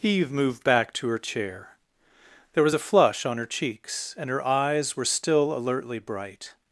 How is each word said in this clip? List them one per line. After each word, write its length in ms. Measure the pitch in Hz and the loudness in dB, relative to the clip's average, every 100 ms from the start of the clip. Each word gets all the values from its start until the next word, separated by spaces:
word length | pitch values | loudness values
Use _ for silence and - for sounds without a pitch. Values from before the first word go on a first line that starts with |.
Eve 280 | 214 196 147 | 2 2 0
moved 340 | 139 139 117 | 0 0 0
back 300 | 139 120 113 | 4 4 2
to 140 | - 123 | -4 -4
her 100 | 113 | -4
chair. 520 | - 120 98 95 - _ _ _ _ _ - - _ | -4 -6 -6 -8 -18 _ _ _ _ _ -20 -20 _
There 100 | - | 2
was 120 | 151 | 2
a 60 | 151 | 2
flush 460 | - 202 127 - | 4 6 6 4
on 120 | 135 117 | -4 -4
her 80 | |
cheeks 680 | 117 - 143 107 - - - - | -6 -6 -6 -6 -10 -10 -10 -10
and 120 | 135 | -6
her 160 | 135 | -4
eyes 500 | 131 135 143 151 143 | 0 0 2 0 -2
were 100 | - | -4
still 520 | 120 - - 156 147 139 | -2 -2 2 2 2 -2
alertly 420 | 120 127 120 113 | -2 -4 -4 -10
bright. 540 | 107 101 98 98 - - _ | -8 -10 -10 -14 -20 -20 _